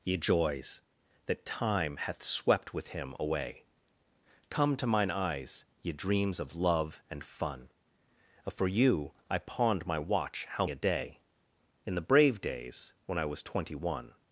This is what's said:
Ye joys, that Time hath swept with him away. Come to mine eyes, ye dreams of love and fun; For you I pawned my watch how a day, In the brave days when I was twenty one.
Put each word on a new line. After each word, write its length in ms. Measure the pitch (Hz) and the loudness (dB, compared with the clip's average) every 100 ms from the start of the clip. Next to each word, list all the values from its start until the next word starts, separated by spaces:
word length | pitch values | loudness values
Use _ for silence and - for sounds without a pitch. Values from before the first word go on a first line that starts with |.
Ye 140 | - 90 | 0 0
joys, 640 | - 87 80 69 - - _ _ _ _ - | 4 4 4 0 -6 -10 _ _ _ _ -4
that 180 | 92 | -4
Time 520 | - - 117 98 78 71 | -4 -2 2 2 0 -2
hath 260 | - - | -6 -4
swept 500 | - - - 104 - | -2 0 4 2 2
with 140 | 82 - | -6 -4
him 260 | 85 67 - | -6 -6 -4
away. 440 | 78 76 64 - _ _ _ _ _ _ _ _ _ | -2 0 -2 -10 _ _ _ _ _ _ _ _ _
Come 260 | - 147 139 | 0 2 2
to 100 | 123 | 2
mine 240 | 107 98 | 2 2
eyes, 520 | 95 92 71 65 - - _ | 0 -2 -2 -6 -10 -12 _
ye 80 | 87 | -6
dreams 480 | 73 92 101 101 90 | -4 0 2 2 -2
of 160 | 71 | -6
love 480 | 85 90 82 78 - _ | 0 2 2 0 -6 _
and 120 | 73 | -12
fun; 460 | - - 78 67 64 _ _ _ _ _ _ _ - | -12 -6 -6 -6 -16 _ _ _ _ _ _ _ -10
For 180 | - 92 | -2 0
you 440 | 98 131 85 71 _ _ | 4 4 4 -2 _ _
I 80 | 92 | -4
pawned 480 | - - 117 98 | -4 0 2 2
my 140 | 80 80 | -2 -4
watch 480 | 80 101 73 - - | 0 -2 -2 -8 -8
how 160 | - 87 | -2 -2
a 60 | |
day, 460 | 69 98 82 65 - _ _ _ _ _ _ - | 0 0 0 -4 -12 _ _ _ _ _ _ -4
In 80 | |
the 80 | 90 | -4
brave 360 | 82 139 147 107 | 6 8 8 4
days 540 | 73 62 62 - - _ - | -4 -6 -8 -10 -10 _ -4
when 100 | 87 | -2
I 80 | |
was 160 | 78 73 | -2 -4
twenty 340 | - - 80 | -4 -4 -4
one. 360 | 73 85 69 58 - _ | -4 -2 -4 -8 -20 _